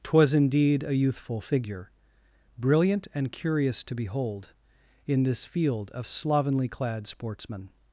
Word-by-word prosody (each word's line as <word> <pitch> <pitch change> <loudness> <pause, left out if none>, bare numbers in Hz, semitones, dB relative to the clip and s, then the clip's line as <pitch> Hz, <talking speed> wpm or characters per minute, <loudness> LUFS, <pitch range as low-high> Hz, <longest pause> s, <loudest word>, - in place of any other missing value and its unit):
'Twas 155 -3 +6
indeed 145 0 +4
a 140 - -2
youthful 130 -4 -1
figure, 105 -5 -3 0.7
brilliant 165 - +3
and 135 -3 -3
curious 145 -7 -1
to 125 - -8
behold 110 -3 -5 0.5
in 135 -2 +3
this 130 -3 0
field 135 - -2
of 125 -2 -8
slovenly 140 -2 +1
clad 115 -5 -5
sportsmen. 105 -3 -9
130 Hz, 130 wpm, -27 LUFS, 115-145 Hz, 0.7 s, Twas